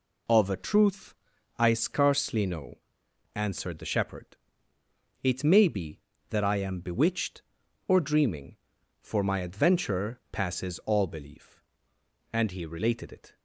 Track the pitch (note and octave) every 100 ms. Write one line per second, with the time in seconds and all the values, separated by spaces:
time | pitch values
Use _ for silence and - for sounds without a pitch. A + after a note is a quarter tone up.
0 | _ _ - A2+ G2 F#2+ - G#3 G#3 -
1 | - _ _ _ _ - A#2 A#2 - -
2 | C#3+ C#3 - A2 G2 E2 C2 - _ _
3 | _ _ _ G#2 G#2+ F#2 F#2 D#2+ - A#2+
4 | G2+ C#2+ - - _ _ _ _ _ _
5 | _ _ C3 B2+ D3 G3 F#3 G#2 D#2+ -
6 | _ _ _ G#2+ G2+ G#2 F#2+ F#2 F2+ F2
7 | E3 F3+ - - _ _ _ _ - F#3
8 | C#3+ D3+ C3+ D2+ C#2 - _ _ _ _
9 | - G#2+ G2 F#2+ F2+ F#2+ E3 F3+ - F#2
10 | G#2 B2 _ - F#2 - F#2 F2 - G#2+
11 | F#2+ E2 C#2+ C#2 - _ _ _ _ _
12 | _ _ _ A2+ A2 F2+ E2 E2 A2 A#2
13 | C#2+ - - _